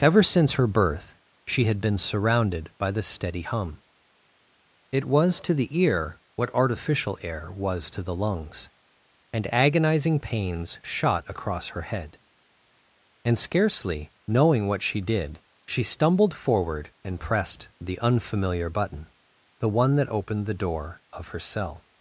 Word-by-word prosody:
Ever 160 +10 +8
since 170 -5 +6
her 130 - +3
birth 100 -8 0 0.3
she 125 - +2
had 110 -2 +1
been 105 -2 0
surrounded 105 -4 +1
by 100 - 0
the 110 +2 -2
steady 90 -2 0
hum. 90 -4 -5 1.1
It 135 +1 +1
was 160 +6 +4
to 175 - +2
the 130 -7 0
ear 85 - +1 0.2
what 120 +2 -2
artificial 125 -3 +1
air 80 0 -8
was 95 -5 -3
to 100 -4 -5
the 90 0 -5
lungs, 95 -5 -2 0.6
and 110 -2 -3
agonizing 155 +3 +4
pains 90 - -4
shot - - 0
across - - -5
her - - -8
head. - - -8 1.1
And 120 -2 +3
scarcely 95 - +1 0.2
knowing 125 -1 +4
what 100 -2 -1
she 105 - +1
did, 90 -7 -3 0.3
she - - 0
stumbled 185 +4 +4
forward 85 - -1
and 95 -3 -7
pressed - - -2
the 90 +1 -6
unfamiliar 95 -7 0
button, 80 -4 -4 0.5
the 110 - +2
one 125 +6 +3
that 145 -2 +2
opened 105 -1 -3
the 105 -3 -5
door 80 -5 -5
of - - -13
her - - -8
cell. - - -3
105 Hz, 145 wpm, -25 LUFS, 90-130 Hz, 1.1 s, Ever